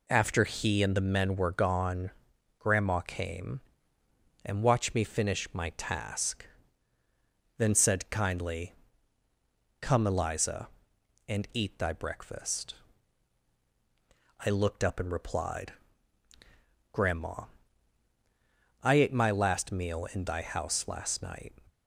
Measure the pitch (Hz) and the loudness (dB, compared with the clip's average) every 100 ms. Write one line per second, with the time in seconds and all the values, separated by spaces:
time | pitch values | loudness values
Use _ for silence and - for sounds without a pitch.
0 | - 117 107 - 104 - 110 101 98 98 | 2 2 4 2 2 2 0 4 4 2
1 | 95 98 95 95 87 87 95 92 92 90 | 2 2 2 0 0 2 2 2 0 -2
2 | 92 - _ _ _ _ 107 107 101 90 | -6 -10 _ _ _ _ 2 2 4 0
3 | - - 90 87 101 131 - _ _ _ | -2 -6 -6 -6 -8 -8 -12 _ _ _
4 | _ _ _ _ - 101 117 120 - 120 | _ _ _ _ -6 2 4 4 2 0
5 | 101 - 101 92 - 90 85 - - 82 | 0 0 0 0 -4 -4 -6 -6 -6 -6
6 | 55 - - - - - _ _ _ _ | -6 -4 -4 -4 -18 -20 _ _ _ _
7 | _ _ _ _ _ - 110 101 - 95 | _ _ _ _ _ 0 4 6 4 2
8 | - 107 98 87 85 82 87 - _ _ | -2 -2 0 0 -4 -6 -8 -14 _ _
9 | _ _ _ _ _ _ _ _ - 123 | _ _ _ _ _ _ _ _ 2 4
10 | 104 92 82 80 - - - - _ _ | 4 2 0 0 -2 -2 -10 -18 _ _
11 | _ _ - 104 101 120 101 - 82 80 | _ _ -6 -6 -4 -4 -4 -2 -4 -4
12 | 80 - - - - - - - - _ | -6 -8 -10 -10 -6 -6 -8 -16 -20 _
13 | _ _ _ _ _ _ _ _ _ _ | _ _ _ _ _ _ _ _ _ _
14 | _ _ _ _ 110 101 101 - 98 - | _ _ _ _ 0 2 2 2 -2 0
15 | 90 87 - 85 82 - - - _ _ | -4 -4 -4 -4 -4 -6 -10 -16 _ _
16 | _ _ _ - - - _ _ _ - | _ _ _ -20 -20 -20 _ _ _ 0
17 | 95 82 80 - - - _ _ _ _ | 0 0 -6 -10 -14 -20 _ _ _ _
18 | _ _ _ _ _ _ _ _ 123 147 | _ _ _ _ _ _ _ _ 4 6
19 | 139 131 113 101 98 90 - 95 87 82 | 6 4 2 4 2 0 -2 -4 -4 -4
20 | - 98 87 82 - - 76 - - 87 | -6 -6 -4 -4 -4 -6 -4 -4 -4 -8
21 | - - 95 50 - - - _ | -6 -6 -6 -10 -14 -20 -20 _